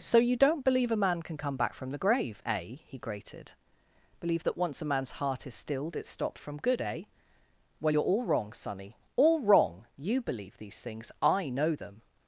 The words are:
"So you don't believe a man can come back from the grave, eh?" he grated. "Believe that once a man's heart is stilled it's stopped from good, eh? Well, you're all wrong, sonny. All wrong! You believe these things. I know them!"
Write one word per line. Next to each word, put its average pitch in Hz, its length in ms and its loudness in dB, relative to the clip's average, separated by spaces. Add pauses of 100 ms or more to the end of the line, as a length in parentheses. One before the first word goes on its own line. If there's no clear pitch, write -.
"So - 140 6
you 240 180 4
don't 277 300 4
believe 254 240 2
a 226 60 0
man 185 260 0
can 160 160 -8
come 143 180 -2
back 120 200 0
from 131 160 -6
the 139 80 -6
grave, 190 440 0
eh?" 104 340 -4 (100)
he 135 100 -12
grated. 104 540 -10 (680)
"Believe 170 260 0
that 165 120 0
once 170 240 0
a 156 40 -4
man's 135 260 0
heart 139 340 -4
is 123 80 -2
stilled 147 420 -2
it's - 140 -4
stopped - 300 -4
from 147 180 -8
good, 240 240 -2
eh? 117 220 -6 (760)
Well, 156 140 2
you're 151 140 2
all 202 180 2
wrong, 127 300 0
sonny. 98 420 -8 (220)
All 311 240 6
wrong! 117 460 4 (100)
You 214 240 -2
believe 110 380 -6
these 101 220 -6
things. 110 300 -8 (100)
I 160 280 2
know 147 260 0
them!" 101 280 -12 (240)